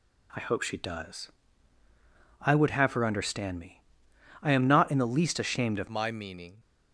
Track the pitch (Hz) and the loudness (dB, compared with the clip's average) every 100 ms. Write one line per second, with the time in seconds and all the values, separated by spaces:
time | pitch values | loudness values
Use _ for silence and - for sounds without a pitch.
0 | _ _ _ - - 113 - - 98 82 | _ _ _ -12 -4 -2 -2 -6 -6 -8
1 | - - - _ _ _ _ _ _ _ | -10 -14 -16 _ _ _ _ _ _ _
2 | _ _ _ _ - 147 147 120 135 123 | _ _ _ _ 2 4 4 2 0 2
3 | 117 104 - - 98 90 - - _ _ | -2 -2 -4 -6 -6 -8 -12 -20 _ _
4 | _ _ - - 151 135 127 147 175 139 | _ _ -20 -6 2 4 6 6 6 2
5 | 120 131 175 - - - 117 101 95 110 | 2 2 0 0 -2 -2 -2 -2 -4 -4
6 | 113 113 101 90 87 104 _ _ _ | -4 -4 -10 -12 -16 -20 _ _ _